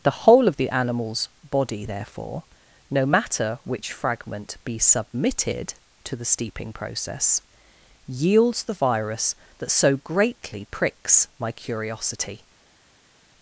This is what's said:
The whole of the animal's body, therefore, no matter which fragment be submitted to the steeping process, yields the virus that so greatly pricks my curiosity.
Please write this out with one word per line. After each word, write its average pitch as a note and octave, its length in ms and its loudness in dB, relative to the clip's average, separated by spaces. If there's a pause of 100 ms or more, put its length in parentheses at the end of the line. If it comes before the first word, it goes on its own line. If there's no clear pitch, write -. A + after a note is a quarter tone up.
The - 220 -2
whole A#3+ 220 10
of D3+ 100 0
the B2+ 120 0
animal's A#2+ 600 -2 (200)
body, B2 360 -2
therefore, G#2+ 600 -8 (460)
no C#3 140 2
matter C3+ 600 0
which - 280 -6
fragment A2+ 720 -6
be A#2 140 -6
submitted B2 960 -2 (300)
to - 120 -8
the A#2+ 80 -12
steeping A2 480 -4
process, - 680 -4 (640)
yields G3+ 580 2
the G#3+ 100 -6
virus A2+ 600 0 (240)
that B2 120 -6
so C#3 280 6
greatly D#3+ 720 -2
pricks - 580 2 (100)
my A2+ 140 -2
curiosity. A2 920 -6 (960)